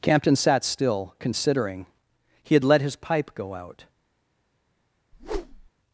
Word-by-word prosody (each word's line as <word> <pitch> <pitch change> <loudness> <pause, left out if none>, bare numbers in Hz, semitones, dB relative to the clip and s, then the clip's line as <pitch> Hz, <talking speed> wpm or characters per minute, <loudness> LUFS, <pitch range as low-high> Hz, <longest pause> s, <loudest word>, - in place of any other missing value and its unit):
Campton 150 -1 +4
sat 135 -1 +3
still, 100 -9 -2
considering. 115 -7 -2 0.6
He 155 - +2
had 145 -3 +5
let 150 +2 +6
his 140 -2 -4
pipe 155 -4 -3
go 95 0 -9
out. 90 -1 -15
135 Hz, 110 wpm, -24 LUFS, 95-150 Hz, 0.6 s, let